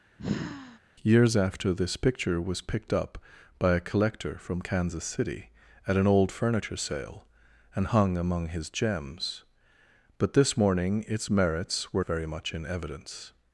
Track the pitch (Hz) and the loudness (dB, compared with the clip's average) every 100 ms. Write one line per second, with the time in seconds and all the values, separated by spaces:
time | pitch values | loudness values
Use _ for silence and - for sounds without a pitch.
0 | _ _ - - 302 285 - - _ _ | _ _ -6 -4 -6 -12 -18 -20 _ _
1 | 110 117 120 110 95 - 101 87 90 - | 6 6 8 4 0 0 -2 0 -2 0
2 | 131 127 - 85 90 87 - 110 - 95 | 0 0 -2 -2 -2 -6 -4 -6 -2 -4
3 | 82 - - - - _ 92 87 - 104 | -4 -12 -18 -20 -20 _ 2 2 2 2
4 | 107 - 76 82 - 90 - 92 87 82 | 0 0 -10 -10 -6 -6 -2 -2 -2 -4
5 | - - 107 64 - _ _ - - 98 | -6 -4 -4 -4 -12 _ _ -12 0 2
6 | 101 98 95 - 117 113 - - - 71 | 6 6 4 0 -2 0 -4 -8 -6 -6
7 | 60 - _ _ _ _ _ - 95 113 | -8 -14 _ _ _ _ _ -4 2 4
8 | 98 87 87 87 82 85 78 - 113 92 | 4 2 -2 -2 -4 -6 -8 -4 -4 -4
9 | 69 69 - - _ _ _ _ _ _ | -8 -10 -12 -12 _ _ _ _ _ _
10 | _ _ 98 - 139 - 101 90 87 107 | _ _ 2 4 4 4 4 4 0 -2
11 | 107 110 - 101 90 80 - - - 98 | -4 -6 0 2 2 0 -4 -6 -2 -4
12 | 92 82 80 78 - 82 76 90 78 71 | -2 -4 -4 -8 -8 -8 -6 -6 -6 -10
13 | - - - _ _ | -14 -16 -18 _ _